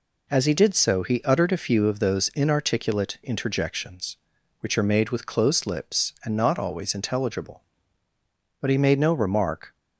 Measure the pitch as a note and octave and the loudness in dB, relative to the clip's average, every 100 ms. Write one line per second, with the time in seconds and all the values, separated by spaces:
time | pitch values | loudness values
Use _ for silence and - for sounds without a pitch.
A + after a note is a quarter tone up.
0 | _ _ _ C#3 C#3+ D3+ G3+ - - F#2+ | _ _ _ 0 2 4 4 4 2 2
1 | F2+ B2 - C3+ F3 F#3 - A2+ G#2 G2+ | 0 -2 2 2 2 -2 0 2 2 2
2 | G2+ G2 - - C#3+ D3 - A#2 - G#2 | 0 2 -2 0 0 0 0 -2 -2 -2
3 | G2 - - A2 A2 F#2+ E2 - - F2+ | -4 -8 -6 -4 -4 -2 -4 -6 -12 -12
4 | - - _ _ _ _ - - G2+ G#2 | -12 -12 _ _ _ _ -4 0 4 2
5 | A2 A#2+ - - A#2 - G#2 E2+ - - | 2 -4 -4 0 2 0 -2 -6 -4 -4
6 | - _ A2+ A2 A#2+ E3+ G2 E2+ G2+ G2+ | -4 _ -6 0 0 0 -6 -6 -6 -6
7 | - C3 C3 F#2+ D#2 C#2+ _ _ _ _ | -4 -4 -4 -6 -10 -18 _ _ _ _
8 | _ _ _ _ _ _ C3 C3+ C#3 C#3 | _ _ _ _ _ _ 0 2 4 4
9 | D3+ D#3 G2 G#2 F2 D#2 - _ _ | 2 2 2 2 0 -4 -10 _ _